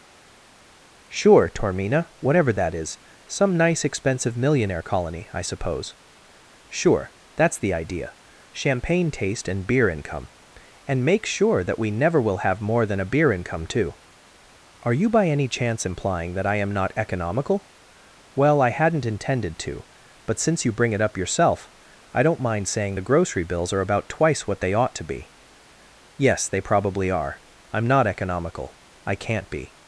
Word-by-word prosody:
"Sure, - - +7
Tormina, 100 - -1
whatever 175 -9 +4
that 100 -5 -1
is 80 -2 -7 0.3
some 195 -3 +2
nice 165 -2 +3
expensive 130 -4 -1
millionaire 120 - +1
colony, 85 -2 -4
I - - -5
suppose. - - -6 0.7
Sure; - - +1 0.2
that's - - +4
the - - -1
idea; - - -6 0.4
champagne 155 +4 0
taste 100 +1 -4
and 95 +1 -4
beer 125 +1 +4
income; 75 -5 -8 0.5
and 130 -2 -1
make 200 +7 +3
sure 215 +3 +2
that - - -3
we 110 -2 -1
never 155 +7 +3
will 110 -6 0
have 95 +4 0
more 110 +2 +1
than 100 -2 -3
a 95 - -1
beer 145 +10 +4
income, 90 -4 -5
too!" - - -2 0.9
"Are 120 - +1
you 195 - +2
by 220 -6 +4
any 145 -2 +1
chance 115 -2 -2
implying 90 -1 -4
that 95 +1 -3
I 100 +1 +2
am 100 0 -1
not 95 -2 -1
economical?" 110 - -2 0.6
"Well, 145 +1 +5
I 125 -2 +5
hadn't 160 -3 +1
intended 105 -5 -3
to, - - -8 0.4
but - - -2
since 160 -1 +1
you 120 - +1
bring 120 +2 +2
it 100 0 -1
up 105 -2 0
yourself, 90 -2 +1 0.4
I - - +2
don't 160 -2 +3
mind 110 -6 -2
saying 100 -1 -2
the 95 - -5
grocery 130 - +2
bills 85 +2 -3
are 95 - +1
about 100 +1 -1
twice 155 -6 +2
what 100 -1 -4
they 95 - 0
ought 120 +5 +1
to - - -6
be." - - -10 0.8
"Yes, - - +3
they 95 - -2
probably 100 -1 0
are. 95 - -3 0.3
I'm 110 +2 0
not 135 -3 +5
economical. 90 -3 -5 0.3
I - - -1
can't - - -5
be. - - -10
110 Hz, 165 wpm, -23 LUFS, 95-140 Hz, 0.9 s, Sure